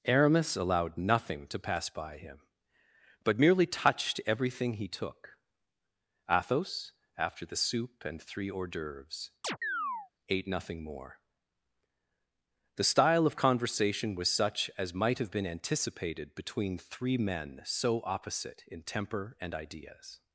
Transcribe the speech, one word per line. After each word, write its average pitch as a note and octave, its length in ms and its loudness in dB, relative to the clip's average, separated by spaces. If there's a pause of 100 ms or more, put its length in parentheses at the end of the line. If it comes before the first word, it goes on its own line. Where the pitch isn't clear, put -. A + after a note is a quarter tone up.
Aramis D3 520 6
allowed F2 400 2
nothing F2 500 2
to - 120 -6
pass F2+ 300 -4
by D#2 280 -8
him, D2 220 -14 (840)
but G#2+ 160 4
merely E3+ 280 8
touched - 580 2
everything B2 480 0
he G#2 140 -6
took; - 500 -10 (880)
Athos, B2 680 0 (240)
after E2+ 280 -4
the E2 100 -12
soup - 480 -2
and D#2+ 160 -6
three G2 300 -8
hors F#2 180 -4
d'oeuvres, D2+ 640 -10 (960)
ate F#2+ 180 -4
nothing E2+ 380 -6
more. C2+ 380 -14 (1500)
The G2+ 80 0
style D#3+ 420 6
of C#3+ 120 2
conversation A2+ 760 2
was F2+ 120 -2
such - 480 0
as F2+ 180 -4
might A2+ 240 2
have A2 120 -2
been G2+ 160 -2
anticipated E2 920 -4
between F#2+ 420 -4
three B2+ 380 -4
men D#2+ 480 -2
so A#2 400 0
opposite - 640 -6
in E2 140 -12
temper G2+ 580 -6
and E2+ 140 -6
ideas. - 680 -12 (140)